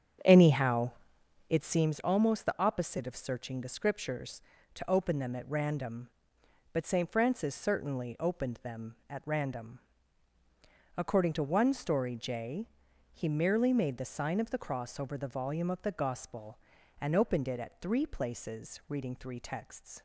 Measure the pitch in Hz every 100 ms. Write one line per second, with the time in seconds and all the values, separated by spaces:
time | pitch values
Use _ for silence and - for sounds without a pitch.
0 | _ _ - 185 170 135 131 120 123 -
1 | - _ _ _ _ 160 - 165 156 151
2 | - 196 220 220 - - 196 - 165 -
3 | 123 - - 127 - 131 127 - 208 208
4 | - 123 127 - _ _ _ - - 190
5 | 180 147 127 123 131 147 147 151 127 117
6 | 123 _ _ _ _ _ _ 170 - 180
7 | 175 220 240 247 147 - - 208 - 135
8 | 123 117 170 175 127 117 123 113 113 117
9 | _ 143 - 151 139 120 113 127 _ _
10 | _ _ _ _ _ _ - _ _ -
11 | 175 202 170 160 139 180 254 269 - 143
12 | 127 120 - 117 113 160 233 _ _ _
13 | _ - 165 151 175 214 247 247 156 123
14 | 127 - 147 190 226 254 - 127 123 -
15 | 135 143 131 135 131 160 175 180 214 -
16 | 139 123 - 117 107 - _ _ _ -
17 | 143 170 233 165 131 123 117 - 180 240
18 | 302 - 120 117 - 110 113 - _ 143
19 | 127 123 131 120 - 120 - - - -